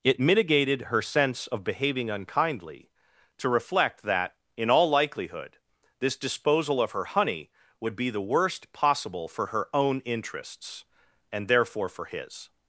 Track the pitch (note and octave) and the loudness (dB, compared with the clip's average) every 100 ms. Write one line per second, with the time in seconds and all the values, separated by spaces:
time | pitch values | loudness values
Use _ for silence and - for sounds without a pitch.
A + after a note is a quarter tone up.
0 | C3 C3 C#3 G#3 F3+ D3 C3+ C3+ - A2+ | 2 4 4 4 4 4 4 -2 0 -2
1 | - D3+ C3+ A#2+ - A2 F#2+ G2 C#3 C3 | 2 2 2 0 -6 -4 -4 -2 -2 -2
2 | A2+ G#2 F#2 - D#3+ A#2+ E2 C2+ _ _ | -4 -6 -2 0 0 -2 -10 -18 _ _
3 | _ _ _ _ C3+ A#2+ - F#3 C3+ - | _ _ _ _ 0 0 2 2 2 0
4 | G#2 F#2 F2+ _ _ - A2+ C3+ E3+ C#3+ | -2 0 0 _ _ -4 4 6 6 4
5 | D3 A#2 F2 E2 C#2 _ _ _ _ _ | 2 -2 -8 -8 -12 _ _ _ _ _
6 | C3 - C#3 - D3 D#3 D3 C3 A2 G2+ | -4 -2 -6 -2 2 2 2 0 0 -2
7 | F#2 G3+ F3+ E2 D2 _ _ _ A2+ G2+ | 0 0 0 -2 -10 _ _ _ -8 -4
8 | B2 G#2 G2 D3 F#3 - - - C#3+ C#3 | -4 -4 0 0 0 -4 -16 0 2 2
9 | G#2 F2+ E2 - G2+ A2 - C#3+ C#3 C3+ | -4 -8 -8 -6 -4 -2 -2 0 0 -2
10 | A#2+ A#2 - D2 - - - - _ _ | -4 -6 -6 -12 -12 -16 -16 -16 _ _
11 | _ _ _ G#2 G2+ B2 A#2 G#2+ F#2 - | _ _ _ -8 2 2 2 -2 -6 -6
12 | E2+ E2 C2 - - _ | -10 -10 -12 -16 -18 _